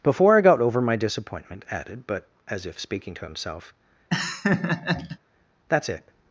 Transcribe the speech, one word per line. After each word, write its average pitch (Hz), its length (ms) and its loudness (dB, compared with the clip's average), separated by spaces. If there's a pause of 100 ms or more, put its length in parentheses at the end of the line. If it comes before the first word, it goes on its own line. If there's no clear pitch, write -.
Before 190 340 6
I 214 40 6
got 175 200 8
over 120 200 2
my 117 140 2
disappointment 101 720 -6
added, 107 380 -10
but 98 200 -6 (200)
as 95 180 -8
if 82 140 -10
speaking 92 360 -10
to - 120 -12
himself, 80 480 -12 (1900)
"That's - 220 0
it. 87 200 -10 (220)